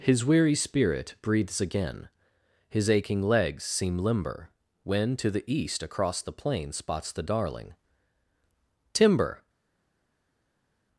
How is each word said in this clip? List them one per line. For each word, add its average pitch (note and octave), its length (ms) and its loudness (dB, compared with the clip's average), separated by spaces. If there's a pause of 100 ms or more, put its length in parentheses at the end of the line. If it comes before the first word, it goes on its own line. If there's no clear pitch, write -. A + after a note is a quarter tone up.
His B2 240 2
weary D#3 300 4
spirit F#2 640 0
breathes G#2+ 400 0
again, D2+ 480 -4 (580)
His G#2+ 220 0
aching G2+ 320 2
legs G2 420 2
seem F2+ 360 -2
limber F#2+ 500 -2 (320)
When G#2 360 0
to A#2 120 0
the G2+ 160 -2
East - 380 -4
across F2+ 400 -2
the D#2+ 100 -8
plain E2 380 -4
spots - 400 -6
the - 100 -8
Darling D#2 540 -4 (1160)
Timber! E3 500 4 (1600)